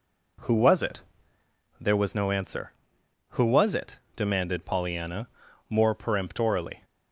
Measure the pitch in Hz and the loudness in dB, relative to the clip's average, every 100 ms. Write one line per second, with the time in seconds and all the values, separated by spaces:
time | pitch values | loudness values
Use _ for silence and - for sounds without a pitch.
0 | _ _ _ - - 113 123 180 - - | _ _ _ -12 0 4 6 4 0 -8
1 | - _ _ _ _ _ _ _ 104 104 | -18 _ _ _ _ _ _ _ 0 2
2 | 101 104 98 98 92 - 50 _ _ _ | 2 0 0 -2 -4 -8 -10 _ _ _
3 | _ _ _ - 117 131 214 165 - - | _ _ _ -2 2 4 2 -2 -6 -20
4 | _ - 104 98 90 90 - 92 90 87 | _ -4 0 0 0 -4 -4 -4 -2 -4
5 | 85 90 123 _ - - _ 107 110 107 | -6 -8 -10 _ -20 -20 _ 2 2 0
6 | - 101 92 - 113 95 85 - _ _ | -2 -2 -2 -2 0 0 -4 -12 _ _
7 | _ | _